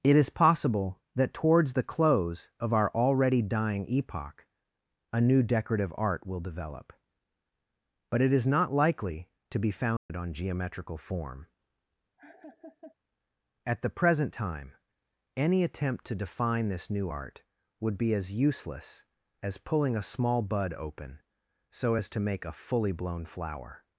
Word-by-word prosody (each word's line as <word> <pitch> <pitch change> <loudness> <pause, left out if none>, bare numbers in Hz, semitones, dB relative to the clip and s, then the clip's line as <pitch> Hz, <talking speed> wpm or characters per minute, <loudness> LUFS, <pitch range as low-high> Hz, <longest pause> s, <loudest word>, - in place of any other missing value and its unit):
It 140 +2 +8
is 150 -3 +6
possible 110 - +4
that 130 0 +1
towards 160 -4 +5
the 130 -1 +1
close 120 - +2
of 115 -1 -1
our 105 -2 +4
already 130 0 +4
dying 105 -1 -1
epoch 120 - -4 0.7
a 115 - +2
new 130 +2 +6
decorative 110 -5 0
art 105 -4 -1
will 95 -1 -6
develop, 80 -5 -9 1.2
but 120 - +1
it 130 +1 +5
is 130 -2 +4
not 140 -1 +3
likely 105 - +1 0.2
to - - -1
be 110 - +1
founded 115 -3 -3
on 85 -1 -6
geometrical 90 0 -5
form. 75 -3 -8 2.2
At - - -2
the - - +1
present 170 -6 +3
time 75 - -7 0.6
any 175 +7 +3
attempt 145 -6 -2
to 110 -4 -4
define 115 +2 -1
this 90 +1 -6
new 100 -3 -2
art 70 -5 -9 0.4
would 110 -3 -2
be 115 -2 +2
as 100 -2 -3
useless 135 +6 -2 0.4
as 100 -1 -6
pulling 145 -7 +1
a 105 - -2
small 120 +2 +1
bud 100 -3 -2
open 75 -3 -11 0.5
so 115 -2 +1
as 105 -5 0
to 110 - -2
make 100 -2 -2
a - - -7
fully 110 -6 -1
blown 85 -1 -6
flower. 80 -3 -10
110 Hz, 145 wpm, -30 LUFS, 90-130 Hz, 2.2 s, It